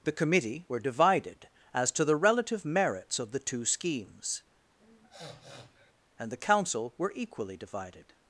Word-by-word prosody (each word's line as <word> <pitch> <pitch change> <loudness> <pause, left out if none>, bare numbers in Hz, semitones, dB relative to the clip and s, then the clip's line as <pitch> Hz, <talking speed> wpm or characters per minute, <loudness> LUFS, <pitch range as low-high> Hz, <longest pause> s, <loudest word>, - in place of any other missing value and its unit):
The 155 - 0
committee 170 +1 +1
were 120 - -3
divided 135 -2 +2 0.2
as 125 0 +2
to 160 - +2
the 155 0 +4
relative 225 +2 +3
merits 150 - 0
of 120 -4 -7
the 135 - -3
two 120 -3 -5
schemes, 130 - -2 1.8
and 115 0 -8
the 125 - -7
Council 175 - +1
were 190 +5 -2
equally 155 - -8
divided. 95 -1 -13
150 Hz, 135 wpm, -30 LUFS, 120-185 Hz, 1.8 s, the